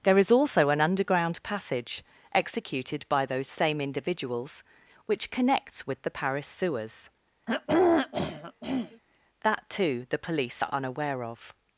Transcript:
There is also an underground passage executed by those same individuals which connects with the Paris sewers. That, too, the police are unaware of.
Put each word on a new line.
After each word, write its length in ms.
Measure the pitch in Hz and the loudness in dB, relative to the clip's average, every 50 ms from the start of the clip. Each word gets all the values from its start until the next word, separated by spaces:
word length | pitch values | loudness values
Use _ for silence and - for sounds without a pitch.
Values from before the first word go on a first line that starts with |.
| - | 6
There 140 | 196 190 | 6 6
is 140 | 196 196 - | 6 8 8
also 380 | 233 254 294 285 - 190 147 143 | 6 6 6 4 4 4 4 4
an 120 | 147 151 | 4 4
underground 600 | 151 165 190 185 190 - 190 175 170 170 170 - - | 4 2 2 0 2 2 2 2 2 0 -4 -6 -6
passage 600 | - 208 196 - - 139 123 117 - - - - _ _ _ _ - - | -6 -6 -6 -4 -4 -4 -4 -4 -6 -12 -12 -12 _ _ _ _ 0 0
executed 720 | 190 180 - - 233 - - 160 131 127 - 151 143 - | 0 0 2 -6 -6 -6 -4 -6 -6 -4 -4 -6 -8 -2
by 200 | _ 147 139 135 | _ 0 0 2
those 200 | 127 131 131 135 | 0 -2 -4 -2
same 320 | - - - 175 156 151 151 | -2 0 0 2 0 2 0
individuals 840 | 143 139 131 143 - 175 175 - - 123 123 120 123 147 - - - _ _ _ _ _ - - _ | -2 -2 -4 -4 -4 -4 -4 -4 -4 -4 -4 -6 -6 -6 -8 -10 -10 _ _ _ _ _ -20 -18 _
which 240 | - 208 - - - | -4 -2 -2 -2 -6
connects 560 | - - 247 254 277 - - - - - - | -2 0 2 2 2 0 -2 -6 -10 -8 -6
with 160 | - 131 _ | -6 -8 _
the 100 | - 165 | -6 -8
Paris 360 | _ - 156 135 135 143 143 | _ -2 -2 -2 -2 -2 -4
sewers. 640 | - - - 190 180 147 113 107 113 - - - - _ _ _ _ _ _ _ - 226 - - - - 339 370 349 339 311 254 254 240 233 - - - 151 151 170 _ _ 233 226 269 262 208 - 220 233 _ _ _ _ _ _ _ _ | -4 -4 -2 -2 -2 -2 -4 -6 -6 -8 -8 -10 -12 _ _ _ _ _ _ _ -4 -4 -4 -2 0 2 4 6 6 4 2 0 -2 -4 -6 -6 -6 -6 -12 -14 -16 _ _ -6 -4 -2 -2 -4 -6 -12 -20 _ _ _ _ _ _ _ _
That, 280 | - 214 220 - _ _ | 0 0 0 0 _ _
too, 380 | - - 196 156 127 120 127 _ | -2 0 0 0 0 -4 -4 _
the 80 | - | -4
police 460 | 147 - - 165 151 127 120 - - | -4 -2 -4 -2 -2 -2 -2 -2 -4
are 80 | - - | -2 -2
unaware 520 | - 139 135 131 127 147 147 147 139 127 120 | -2 -4 -4 -4 -4 -4 -4 -2 -2 -4 -6
of. 300 | 117 117 - - - - _ _ _ _ | -8 -10 -14 -18 -20 -20 _ _ _ _